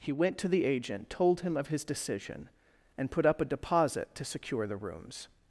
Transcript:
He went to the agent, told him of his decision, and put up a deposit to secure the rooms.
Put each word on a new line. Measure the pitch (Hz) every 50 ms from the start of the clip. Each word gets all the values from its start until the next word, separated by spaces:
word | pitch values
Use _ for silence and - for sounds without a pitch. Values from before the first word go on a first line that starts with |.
He | - -
went | 139 143 170 185 180 -
to | -
the | 180 180 185 -
agent, | 127 139 123 120 - 104 98 - -
told | - - 180 175 180 175
him | 180 180 165
of | 139 139
his | 143 156 143 -
decision, | - 143 - - - 113 98 - - - 73 - - _ _ _ _ _ _ _ _ _
and | - 135 131
put | - 170 156
up | 151 156 -
a | 156
deposit | 131 143 139 - - 175 170 160 131 - 101 - _ _
to | - 139
secure | - - 151 - - 143 117 107
the | 101 104
rooms. | 98 104 92 80 82 - - - - - - _ _ _ _